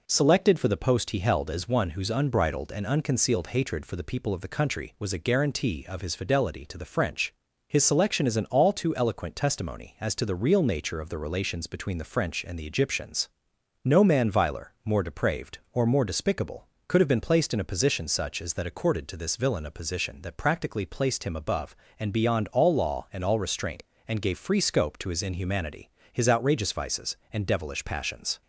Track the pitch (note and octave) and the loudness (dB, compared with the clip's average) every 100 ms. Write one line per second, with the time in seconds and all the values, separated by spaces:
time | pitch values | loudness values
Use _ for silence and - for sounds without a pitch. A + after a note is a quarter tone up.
0 | - - C#3+ F#3 - E3+ B2 G2 - B2 | -2 4 6 6 6 4 2 2 4 2
1 | - G2 G#2+ E2+ C#2+ D#2+ G#2+ B2 F2+ F2 | 2 0 2 2 0 -6 0 0 0 -2
2 | F#2+ A#2 C#3+ A2+ D#2+ C#2 C#2 G#2 F#2+ C#3+ | -2 0 2 2 2 0 -6 -6 -2 0
3 | - B2 - G#2+ - B2+ C3 D#2 - F2 | 0 0 2 2 2 -2 -2 -4 -4 -8
4 | - - A2+ F2+ - - D3 - - _ | -4 -4 -2 -4 -4 -2 -2 -2 -8 _
5 | G2+ F#2+ - B2 D3 - B2+ D2+ - F#2 | -6 -2 0 2 2 0 -2 -2 -8 -8
6 | F#2 - F2+ C3+ G2 - C#2 E2 E2 - | -6 -6 0 2 2 -4 -12 -12 -6 -2
7 | G#2 D2+ - _ _ _ _ D3 - D3+ | -2 -2 -8 _ _ _ _ 2 4 4
8 | G#3 - C3+ A2 - B2+ F3 G3 E3+ - | 2 2 2 0 2 4 4 4 -2 0
9 | A#2+ - E2 - C#3+ - E2 A1 - _ | 0 0 -8 -2 -2 -2 -6 -8 -14 _
10 | G#2+ - G#2+ F2+ B2 G3 C#3 D#2 - E2 | -6 -2 -2 0 2 4 4 0 -4 -8
11 | D#2+ E2 D2+ F2+ F#2+ E2+ - - - F2 | -6 -6 -2 -2 -2 -4 -8 -6 -4 -4
12 | D#2 - F#2+ - - E2+ D#2 G2+ C#3 - | -2 -2 -2 -4 -8 -8 -4 0 0 -2
13 | - - - _ _ _ _ _ B2+ D#3+ | -6 -6 -6 _ _ _ _ _ 4 6
14 | G#3 C#3+ A2+ G2+ E2 B1 - _ - G#2+ | 6 6 4 4 2 -2 -12 _ 0 0
15 | E2 - A2+ C#2 - - _ B2 A#2 C#3 | 0 0 0 0 -8 -18 _ 0 2 2
16 | A2 - - G3 G2+ - _ _ - F3+ | 2 0 -2 -2 -4 -6 _ _ 0 4
17 | D#3 A#2 - E3 - A2 F#2 F2+ C3 - | 4 2 4 2 2 -2 -2 0 0 0
18 | D#2+ - D2+ - E2 - F2 - F3 G2 | -4 -4 -4 -6 -6 -6 -6 -2 -2 -2
19 | C#2 E2 D#2+ - C3 F#2+ D2+ - D#2+ F2+ | -6 -8 -6 -2 -2 -2 -6 -8 -6 -4
20 | - - E2+ - D3 E3 - A2+ F#2+ - | -6 -8 -12 -2 0 0 -2 -4 -6 -2
21 | C3+ - G2 D#2+ D2+ E2+ D2+ - _ _ | -2 -2 -4 -4 -2 -4 -4 -14 _ _
22 | G#2+ G#2+ A2+ A2+ G#2 A#2+ E3+ C#3+ D#2+ C2+ | -2 0 2 2 0 4 4 4 0 -2
23 | - F#2 F2+ A2 F2+ - F#2 - - _ | -8 -4 0 0 0 -4 -4 -6 -16 _
24 | - A2 G2 F2 - G3+ - C#3 D#2 - | -6 -2 0 -2 0 0 2 2 0 -2
25 | F#2+ E2 G2 F2+ F#2 G2 D#2+ - - _ | -4 -4 -4 -4 -2 -2 -4 -10 -20 _
26 | _ - A#2+ A#2 B2+ D3 G2 - C#2+ - | _ 0 4 4 4 0 0 -4 -4 -6
27 | - - _ G#2+ G2 F#2+ D2+ C#2 - D2 | -8 -12 _ -4 0 -2 -2 -8 -6 -6
28 | - - - - | -6 -8 -8 -8